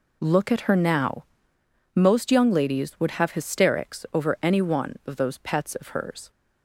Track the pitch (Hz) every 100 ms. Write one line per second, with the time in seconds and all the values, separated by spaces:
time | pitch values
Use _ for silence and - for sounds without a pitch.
0 | _ _ 156 180 - 233 - 190 170 156
1 | 131 - _ _ _ _ _ _ _ -
2 | 185 233 - 254 247 170 139 135 147 _
3 | 165 - 170 170 - - 185 - - -
4 | - 165 151 - 165 196 180 151 - -
5 | - 139 131 - - 151 - - - -
6 | - - - _ _ _